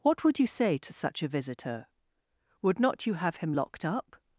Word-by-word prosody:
What 300 +3 +4
would 310 -3 +5
you 265 - +6
say 210 - +2
to - - -8
such - - -2
a 155 - 0
visitor? 125 -5 -5 0.8
Would 190 +2 +3
not 260 +2 +3
you 225 - +1
have 170 -2 -1
him 160 -3 -2
locked 140 -2 -2
up? - - -3
175 Hz, 205 wpm, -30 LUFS, -, 0.8 s, you